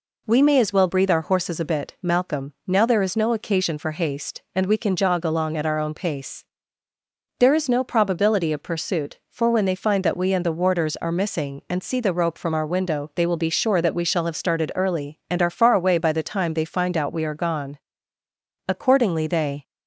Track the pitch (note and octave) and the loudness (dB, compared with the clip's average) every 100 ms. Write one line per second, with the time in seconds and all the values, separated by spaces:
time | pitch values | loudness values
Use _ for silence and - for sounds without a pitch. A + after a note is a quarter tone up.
0 | _ _ - A#3+ D4 C#4+ G#3+ G3 F3+ F#3 | _ _ 2 4 6 4 4 2 2 2
1 | F#3+ E3 - F#3 - D#3+ D3+ D3+ - _ | 2 0 2 -2 0 -4 -2 -2 -4 _
2 | F3 F3 F3+ C#3+ C#3 _ - F#3 A#3 A3 | 0 0 0 -6 -6 _ 0 2 4 2
3 | F#3+ A3 A3 A3+ - G3 F#3 D3+ D#3+ D#3 | 2 0 0 0 0 0 0 -4 -6 -2
4 | D#3+ C#3+ - - _ F#3+ F#3 G#3+ G3+ F3+ | -4 -4 -10 -14 _ -4 0 0 0 0
5 | F#3+ F3 E3 D#3+ D#3 D#3 D#3 D#3 D3+ D#3 | 0 0 0 -2 -2 -2 -2 0 -2 -2
6 | F3 C#3+ - - _ _ _ _ _ _ | -4 -4 -8 -16 _ _ _ _ _ _
7 | _ _ _ _ B3 D#4 D4+ B3 B3+ A#3 | _ _ _ _ 4 4 2 -2 0 0
8 | G3 F3 G#3 G#3 D#3+ D3+ - E3 - F3+ | 0 2 2 2 0 -2 -4 -8 -2 -4
9 | C#3+ - _ - A#3 A#3 G3 F#3 A3 G3+ | -4 -10 _ -2 0 2 0 0 0 2
10 | F3 - F#3 F#3 E3+ D#3+ F3+ F3+ D#3 - | 0 0 0 0 -2 0 0 2 -2 -2
11 | E3+ E3+ G3+ - C#3+ C#3 _ F#3 - B3+ | -2 -2 -2 -4 -6 -8 _ -6 -2 -2
12 | A3 E3+ E3+ - E3+ D#3+ D#3 F3+ F3+ D3+ | 0 0 -2 -2 -2 -2 -2 -2 -2 -4
13 | D3+ - E3+ E3 E3 - A3 F#3+ E3 F3 | -4 -2 0 0 -2 -2 0 2 2 0
14 | E3+ F3+ E3 D#3+ - E3 D#3 - F#3+ E3+ | -2 -2 -2 -4 -2 -2 -2 -2 -2 -2
15 | C#3+ - _ F3 F3 - A#3 G#3 F3+ F3 | -6 -12 _ -2 -2 2 4 4 2 2
16 | D#3+ D#3 - G3+ E3+ D#3+ D#3+ - F3+ E3+ | 2 0 -4 -4 -2 -2 -2 -2 -2 -2
17 | D3 D#3+ D#3 D3+ E3+ D#3 C#3 D3 _ _ | -2 -4 -4 -2 -4 -2 -6 -12 _ _
18 | _ _ _ _ _ _ - - - C4+ | _ _ _ _ _ _ -6 -2 2 4
19 | G#3+ D#3+ D#3 E3 D3+ C#3+ _ _ | 4 0 0 0 0 -4 _ _